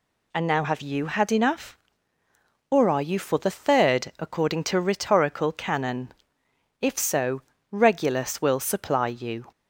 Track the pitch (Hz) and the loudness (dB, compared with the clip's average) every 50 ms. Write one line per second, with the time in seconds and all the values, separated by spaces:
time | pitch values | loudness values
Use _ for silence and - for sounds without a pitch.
0 | _ _ _ _ _ _ - - 165 165 156 156 156 143 156 - 143 143 139 143 | _ _ _ _ _ _ -6 -4 0 0 0 0 0 -2 -4 -4 -4 -6 -4 -4
1 | 147 160 - 208 208 - 220 220 226 262 311 - - - - _ _ _ _ _ | -4 -4 0 -2 0 2 2 2 2 2 0 -4 -10 -20 -20 _ _ _ _ _
2 | _ _ _ _ _ _ _ _ _ _ _ _ _ _ 269 277 247 185 147 143 | _ _ _ _ _ _ _ _ _ _ _ _ _ _ 4 4 4 4 2 0
3 | 143 156 185 196 - - 165 147 - 190 - - - - 285 262 185 139 127 127 | 0 -2 -4 -4 -2 -2 -2 0 0 -2 -4 -2 2 4 4 6 6 4 4 2
4 | - - _ - 160 - - - 160 151 156 165 160 - - 185 180 190 202 - | -2 -6 _ -12 -12 -8 -2 -2 0 0 0 -2 -2 -2 -2 0 0 0 -2 -4
5 | - - 214 185 151 147 - - 160 156 160 - - - 160 139 131 127 123 123 | 0 2 4 4 4 2 0 -2 -4 -4 -4 -6 -4 -4 -2 -2 -2 -4 -4 -6
6 | 127 123 - _ _ _ _ _ _ _ _ _ _ _ _ _ - 269 - - | -8 -10 -16 _ _ _ _ _ _ _ _ _ _ _ _ _ -4 -4 -2 -2
7 | - - - 143 127 127 131 135 _ _ _ _ _ _ 202 202 233 226 196 - | -4 -2 0 0 0 0 -4 -6 _ _ _ _ _ _ 0 4 4 4 4 2
8 | 160 143 127 131 127 - - - - 143 131 131 - - - - - - 143 127 | -2 -2 -2 -2 -4 -6 -6 -2 0 0 0 0 -2 -4 -6 -6 -2 -2 0 0
9 | 123 120 120 120 120 117 113 113 120 - _ _ _ | 0 -2 -4 -6 -8 -8 -8 -8 -10 -14 _ _ _